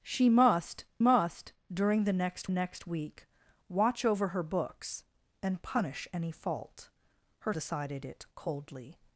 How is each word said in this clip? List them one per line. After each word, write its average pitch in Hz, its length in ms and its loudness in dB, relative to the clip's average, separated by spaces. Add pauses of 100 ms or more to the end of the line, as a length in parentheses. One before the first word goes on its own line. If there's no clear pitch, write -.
She - 260 4
must 226 560 4 (120)
must, 226 560 2 (200)
during 208 320 2
the 196 80 2
next 180 380 -2
next 180 380 -4
week, 160 400 -8 (420)
watch 175 360 0
over 208 240 2
her 175 140 -2
books, - 600 -6 (400)
and 190 200 -4
punish - 500 -4
any 165 180 -4
fault. - 580 -8 (500)
Her 214 140 -4
decided 147 540 -6
it - 300 -14
coldly. 143 640 -10 (180)